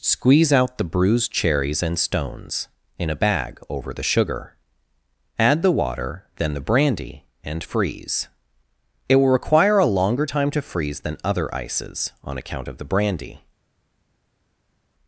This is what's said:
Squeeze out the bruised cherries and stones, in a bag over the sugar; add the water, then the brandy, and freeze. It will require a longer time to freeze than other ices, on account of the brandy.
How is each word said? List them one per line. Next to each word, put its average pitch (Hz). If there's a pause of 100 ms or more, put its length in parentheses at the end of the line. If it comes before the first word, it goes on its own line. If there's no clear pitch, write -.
Squeeze 143
out 127
the -
bruised 95
cherries 73
and 82
stones, 58 (300)
in 80
a 76
bag 76 (100)
over 65
the -
sugar; 78 (840)
add 131
the 190
water, 71 (140)
then 76
the 71
brandy, 107 (160)
and 78
freeze. 87 (840)
It 135
will 135
require 165
a 113
longer 120
time 143
to 143
freeze 73
than 78
other 90
ices, 55 (100)
on 69
account 65
of 65
the 71
brandy. 90 (1600)